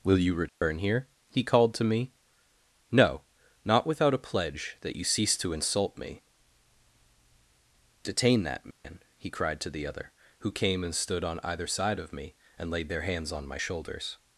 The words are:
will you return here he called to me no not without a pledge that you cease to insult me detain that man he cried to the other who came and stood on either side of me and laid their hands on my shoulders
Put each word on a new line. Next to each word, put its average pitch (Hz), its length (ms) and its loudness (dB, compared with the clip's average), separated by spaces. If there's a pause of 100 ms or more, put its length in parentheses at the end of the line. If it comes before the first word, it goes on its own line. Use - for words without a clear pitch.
will 95 140 6
you 90 160 4
return 82 460 -2
here 107 280 0 (220)
he 127 140 0
called 117 320 6
to - 80 0
me 113 300 0 (800)
no 104 320 6 (400)
not 110 220 4
without 151 280 2
a 131 40 0
pledge 80 640 -4
that - 140 -6
you 87 80 -6
cease - 340 2
to 87 160 -2
insult 92 440 -2
me - 260 -12 (1800)
detain 120 400 4
that 69 220 -4
man - 380 -18 (140)
he - 120 -8
cried 78 320 -2
to - 80 -6
the 73 160 -6
other - 260 -10 (280)
who 104 120 -4
came 92 320 0
and 85 120 -6
stood 90 280 -2
on 82 200 -4
either 85 240 -6
side 98 320 -2
of 80 120 -12
me 69 240 -12 (220)
and 85 140 -6
laid 82 180 -4
their 82 120 -4
hands 82 300 -4
on 73 160 -8
my 69 120 -10
shoulders - 640 -8 (180)